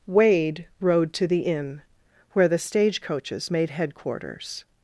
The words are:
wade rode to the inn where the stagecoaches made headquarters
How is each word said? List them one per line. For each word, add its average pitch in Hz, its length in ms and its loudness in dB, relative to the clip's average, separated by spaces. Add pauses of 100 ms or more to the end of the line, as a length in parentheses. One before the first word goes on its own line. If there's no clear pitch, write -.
wade 175 580 2 (140)
rode 170 340 2
to 185 140 0
the 175 140 2
inn 147 440 -4 (520)
where 185 140 6
the 165 120 2
stagecoaches 175 920 -2
made 165 200 0
headquarters 143 960 -8 (180)